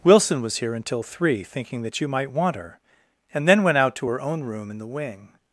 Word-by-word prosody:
"Wilson 185 Hz, -7 st, +7 dB
was 115 Hz, -2 st, -2 dB
here 115 Hz, -1 st, -3 dB
until 115 Hz, +1 st, -5 dB
three 155 Hz, -, -1 dB
thinking 120 Hz, +4 st, -8 dB
that 110 Hz, -, -5 dB
you 150 Hz, -, -1 dB
might 135 Hz, 0 st, -3 dB
want 170 Hz, +5 st, 0 dB
her 85 Hz, -1 st, -14 dB, 0.5 s
and 150 Hz, +2 st, -3 dB
then 200 Hz, +3 st, +8 dB
went 165 Hz, -5 st, +4 dB
out 130 Hz, -1 st, +4 dB
to 130 Hz, -, -4 dB
her 120 Hz, +1 st, -2 dB
own 150 Hz, +1 st, -4 dB
room 110 Hz, -2 st, -9 dB
in 105 Hz, -, -11 dB
the 110 Hz, -, -12 dB
wing." 120 Hz, -7 st, -10 dB
130 Hz, 240 wpm, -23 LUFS, 115-150 Hz, 0.5 s, then